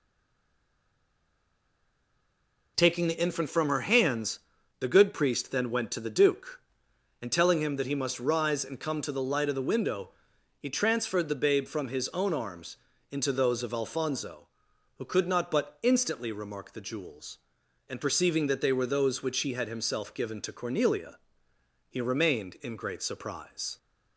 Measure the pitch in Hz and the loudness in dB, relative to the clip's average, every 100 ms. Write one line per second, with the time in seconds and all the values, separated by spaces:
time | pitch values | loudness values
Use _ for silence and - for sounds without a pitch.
0 | _ _ _ _ _ _ _ _ _ _ | _ _ _ _ _ _ _ _ _ _
1 | _ _ _ _ _ _ _ _ _ _ | _ _ _ _ _ _ _ _ _ _
2 | _ _ _ _ _ _ _ - 170 170 | _ _ _ _ _ _ _ 4 4 6
3 | 170 165 175 175 151 170 151 135 123 233 | 0 2 -2 0 0 0 2 0 4 4
4 | 170 117 107 - _ _ _ _ 127 175 | 4 0 -4 -8 _ _ _ _ 4 6
5 | 196 - 143 117 - 131 123 120 110 - | 6 4 0 0 -2 -4 0 -2 -2 -6
6 | 110 107 190 - - - _ _ _ _ | -4 6 6 6 -12 -18 _ _ _ _
7 | _ _ 120 165 180 165 151 139 131 143 | _ _ -4 4 4 4 0 -2 -2 -2
8 | 131 - 127 160 151 147 - 135 156 156 | -2 -2 0 2 2 0 -4 -6 -4 -4
9 | 147 135 131 143 147 135 131 226 160 104 | -4 -4 -2 0 0 0 0 0 0 -4
10 | 92 _ _ _ _ _ 143 - 214 226 | -8 _ _ _ _ _ -8 -2 0 0
11 | - 185 156 139 143 143 127 151 131 131 | 0 -2 0 0 2 2 0 -4 -2 -4
12 | 120 175 196 151 107 87 82 - _ _ | -4 -2 0 0 -4 -8 -14 -18 _ _
13 | _ 143 139 127 127 117 117 117 110 160 | _ -4 -2 2 2 2 -2 -4 -2 -2
14 | 156 131 98 78 - _ _ _ _ _ | -2 -2 -6 -12 -20 _ _ _ _ _
15 | 127 185 175 180 160 151 - - 240 247 | 0 0 2 0 2 0 0 0 4 4
16 | - 147 120 104 104 101 - 110 92 110 | 2 -4 -4 -4 -6 -8 -10 -12 -8 -8
17 | 87 73 - - _ _ _ _ _ 127 | -8 -14 -16 -16 _ _ _ _ _ -4
18 | 143 - 180 160 143 135 139 131 123 139 | 0 2 2 2 0 2 2 2 2 2
19 | 135 120 135 - 143 123 110 113 - 117 | 2 2 -2 -2 -2 -2 -4 -4 -4 -4
20 | 101 - 117 107 - - 120 147 240 110 | -6 -4 -4 -4 -8 -8 -4 0 2 0
21 | 80 - _ _ _ _ _ _ _ 131 | -4 -18 _ _ _ _ _ _ _ -4
22 | 123 131 165 123 95 - 127 110 104 90 | -2 2 2 0 -4 -10 -10 -6 -6 -6
23 | - 101 110 85 73 - - - _ _ | -8 -6 -8 -8 -12 -10 -10 -10 _ _
24 | _ | _